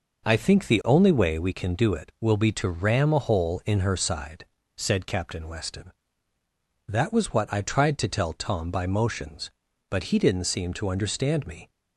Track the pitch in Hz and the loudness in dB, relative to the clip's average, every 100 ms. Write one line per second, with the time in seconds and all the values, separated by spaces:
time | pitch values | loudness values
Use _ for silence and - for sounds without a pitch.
0 | _ _ - - - 196 - 113 - 151 | _ _ 0 2 4 4 4 2 4 6
1 | 196 143 85 80 90 - 92 87 113 87 | 6 4 2 2 -2 -2 -4 2 2 0
2 | - _ 113 104 110 104 98 85 101 123 | -6 _ 0 2 2 0 -4 -2 0 2
3 | 147 151 - 101 82 87 - 104 95 92 | 2 2 2 0 0 -2 -2 0 0 0
4 | - 80 71 82 - _ _ - - 98 | -2 -4 -8 -16 -20 _ _ -10 -2 -2
5 | - 98 82 82 82 80 - - 92 _ | 0 -6 -4 -10 -10 -10 -12 -12 -18 _
6 | _ _ _ _ _ _ _ _ - 104 | _ _ _ _ _ _ _ _ -4 -2
7 | 185 226 - 117 104 104 98 - 147 143 | 2 0 2 -2 0 -4 -2 2 2 0
8 | 104 - 85 - - 92 82 92 90 101 | -2 -2 -4 -4 -4 -4 -2 -2 0 0
9 | 113 - 71 80 - _ _ _ _ 95 | 0 -2 -10 -12 -16 _ _ _ _ -6
10 | - 208 180 92 87 - 90 87 98 95 | 0 2 2 2 -2 -4 -4 -4 -4 -2
11 | 101 - 135 160 - - - _ _ | -4 -2 -2 -2 -6 -16 -20 _ _